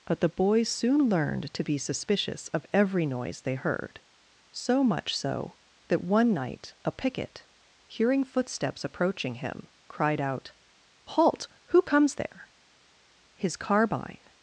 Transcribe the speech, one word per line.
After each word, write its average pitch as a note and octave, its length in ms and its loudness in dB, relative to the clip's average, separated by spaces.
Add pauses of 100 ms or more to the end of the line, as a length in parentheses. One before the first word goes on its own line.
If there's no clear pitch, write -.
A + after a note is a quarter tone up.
But - 160 -2
the E3+ 80 4
boys G#3+ 380 2
soon C4+ 420 2
learned D3 440 0
to - 100 -4
be D3+ 140 -2
suspicious - 720 -4
of D#3+ 240 -4
every F#3+ 320 2
noise B2 360 -4
they C3 140 -2
heard; - 440 -4 (520)
so C4 320 0
much F#3+ 320 0
so, C3 400 -4 (340)
that E3+ 140 2
one G#3+ 300 4
night C3 400 -6 (100)
a - 80 0
picket, - 540 -6 (420)
hearing C4 360 2
footsteps - 640 -4
approaching D#3+ 500 -2
him, A#2+ 320 -8 (220)
cried D3+ 320 -2
out, C3+ 320 -4 (540)
"Halt! - 420 2 (180)
Who F4 140 6
comes D4 340 4
there?" - 340 -10 (880)
His - 220 -4
carbine G#3 640 0 (220)